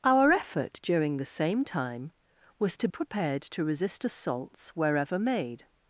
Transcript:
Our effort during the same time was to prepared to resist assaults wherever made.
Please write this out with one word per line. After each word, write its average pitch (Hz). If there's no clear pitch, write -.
Our 269
effort -
during 156
the 139
same 190
time 127
was 196
to 233
prepared 175
to -
resist 156
assaults -
wherever 151
made. 196